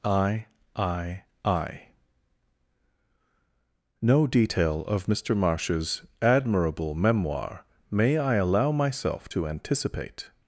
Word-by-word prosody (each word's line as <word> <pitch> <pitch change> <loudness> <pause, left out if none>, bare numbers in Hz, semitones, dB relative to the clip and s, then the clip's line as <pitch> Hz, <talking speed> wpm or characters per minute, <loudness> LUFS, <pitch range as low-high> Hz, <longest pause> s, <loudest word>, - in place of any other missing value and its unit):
I 100 +2 +1 0.3
I 90 -1 -4 0.2
I - - -2 2.1
No 130 +7 +5
detail 95 - +2
of 100 -3 -2
Mister 110 +2 0
Marsh's 85 -3 0 0.2
admirable 95 - +2
memoir 90 -6 0 0.3
may 115 +9 +3
I 135 -7 +1
allow 100 +9 +3
myself 140 -2 -2
to 80 - -3
anticipate. 75 0 -5
100 Hz, 90 wpm, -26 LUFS, 85-115 Hz, 2.1 s, No